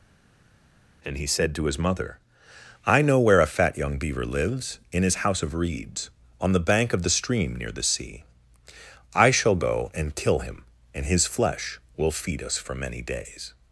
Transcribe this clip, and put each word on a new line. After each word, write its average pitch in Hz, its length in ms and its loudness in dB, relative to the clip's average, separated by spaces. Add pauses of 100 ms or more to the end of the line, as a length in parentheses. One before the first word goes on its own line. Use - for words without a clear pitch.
(1040)
And 69 140 -6
he 71 80 -4
said 78 300 0
to 78 100 -2
his 71 120 0
mother, 90 400 -2 (680)
"I 123 160 6
know 143 180 4
where 107 200 8
a 78 80 6
fat 85 300 0
young 71 200 -2
beaver 67 280 -4
lives 78 540 -4 (120)
in 90 120 0
his 92 200 0
house 101 200 0
of 73 100 -4
reeds 80 560 -4 (300)
on 92 120 2
the 87 160 2
bank 113 260 2
of 90 100 -2
the 87 60 2
stream 85 460 0
near 57 160 -8
the - 120 -6
sea. - 400 -4 (920)
I 117 180 6
shall 110 240 2
go 60 380 -2
and 76 220 -4
kill 85 240 2
him, 60 240 -10 (300)
and 69 120 -6
his 87 200 2
flesh - 540 -2 (160)
will 78 160 0
feed 69 300 -6
us - 160 -6
for - 180 -8
many 62 260 -8
days." 60 520 -12 (180)